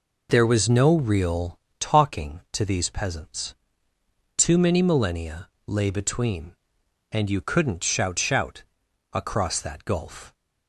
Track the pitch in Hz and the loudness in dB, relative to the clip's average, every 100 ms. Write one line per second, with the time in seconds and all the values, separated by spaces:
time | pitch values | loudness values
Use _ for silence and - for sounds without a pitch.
0 | _ _ _ 120 117 117 95 120 143 170 | _ _ _ 4 6 4 4 4 6 4
1 | 113 101 87 85 87 - _ _ - 151 | 2 0 0 -2 -4 -8 _ _ 2 4
2 | 147 - 73 85 _ - 98 92 - - | 4 -4 -10 -12 _ -6 -2 -2 -2 -4
3 | 101 82 76 - - - _ _ _ _ | -6 -8 -12 -12 -12 -14 _ _ _ _
4 | _ _ _ - - 175 175 180 180 151 | _ _ _ -2 2 4 4 4 4 4
5 | 98 85 82 82 - _ - 104 101 98 | 2 -2 -8 -10 -16 _ -4 -2 0 -2
6 | 101 - 120 87 82 _ _ _ _ _ | -4 -2 -2 -4 -10 _ _ _ _ _
7 | _ 110 101 98 - 170 147 85 - - | _ -4 -2 -2 0 -2 0 -4 -4 -2
8 | 95 87 - 131 82 - _ _ _ _ | -2 -2 0 0 -2 -10 _ _ _ _
9 | _ 95 - 110 87 - 80 73 - 92 | _ -8 -4 -2 -2 -4 -8 -12 -6 -6
10 | - - - _ _ _ | -6 -16 -20 _ _ _